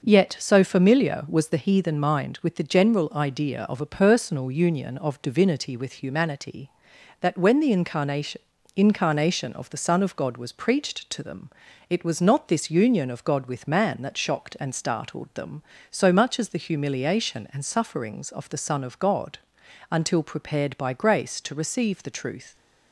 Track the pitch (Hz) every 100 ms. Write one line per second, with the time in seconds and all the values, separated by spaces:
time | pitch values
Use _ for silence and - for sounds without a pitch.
0 | - 208 185 - - 202 190 185 185 262
1 | 170 123 143 160 156 165 - 196 175 151
2 | 147 147 131 139 170 - 151 180 208 220
3 | 156 147 143 127 147 123 101 123 147 -
4 | 196 233 - 143 131 139 175 151 - 127
5 | 151 127 147 123 196 143 - 120 127 -
6 | 135 143 165 139 - - 135 _ _ -
7 | - _ 180 180 185 277 302 190 170 156
8 | 143 143 147 - _ _ _ - 208 202
9 | 165 147 160 - - - - - - 175
10 | 196 - 135 120 120 - - 269 - -
11 | - - - - - _ - - _ 175
12 | 170 160 175 294 - 156 - 160 240 214
13 | 127 120 - 143 123 123 - 165 208 -
14 | 131 - - 139 - - 139 123 143 110
15 | 117 - - - - 151 _ - - -
16 | 190 180 254 - 208 - - 151 143 131
17 | 139 214 - 120 101 139 139 226 226 139
18 | 110 - 139 - - 151 - 147 127 -
19 | 190 165 - - _ _ - - - 165
20 | 160 170 151 151 - 151 143 - 131 127
21 | 220 180 127 - - 143 160 - 226 185
22 | 143 - 127 113 - _ _ _ _